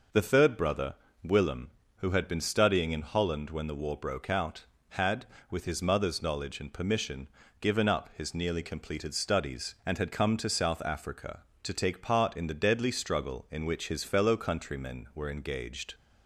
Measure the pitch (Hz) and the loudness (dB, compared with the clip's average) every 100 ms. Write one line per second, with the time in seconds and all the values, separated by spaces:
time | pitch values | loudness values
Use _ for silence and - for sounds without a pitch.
0 | _ 107 - 135 151 117 80 69 67 - | _ 2 6 6 6 4 0 0 -4 -6
1 | _ _ 82 101 85 64 62 _ _ _ | _ _ 4 4 4 0 -10 _ _ _
2 | 92 92 87 82 - - 104 95 80 80 | 0 0 0 -4 0 4 6 6 2 -2
3 | 76 110 98 76 73 78 78 71 73 73 | 0 2 2 0 -4 -6 -4 -4 -4 -4
4 | 69 65 - 95 80 - - _ _ - | -6 -6 -2 -2 -2 -8 -20 _ _ 0
5 | 92 113 - - - 87 - 80 90 101 | 0 0 -6 -20 -8 -6 -4 -2 2 4
6 | 98 76 82 73 71 - 71 - 90 110 | 2 0 -2 -2 -4 -8 -10 -4 0 0
7 | - 67 67 - - _ 101 104 104 87 | -2 -8 -12 -18 -20 _ 0 4 4 2
8 | - - 78 85 87 85 80 80 - 78 | -2 -10 -6 -2 0 -2 -4 -10 -8 -8
9 | 80 - - 98 73 60 - - - 92 | -4 -6 2 2 2 -8 -10 -8 -4 -2
10 | 90 - 107 110 113 - 85 80 - 73 | -2 2 2 2 0 0 0 0 -4 -4
11 | - - - - _ _ - 98 92 85 | -8 -10 -10 -12 _ _ -8 0 -2 -2
12 | - 117 110 82 82 76 101 117 120 - | 0 2 2 0 -4 2 2 4 0 -2
13 | - 80 67 64 - 78 80 80 - 78 | -2 -2 -2 -8 -8 -4 -2 -2 -2 -4
14 | - 98 107 113 - 82 - 69 64 64 | 2 4 4 2 0 -4 -4 -6 -6 -10
15 | 64 73 73 71 69 67 60 - - - | -12 -6 -6 -4 -4 -4 -6 -10 -12 -14
16 | _ _ | _ _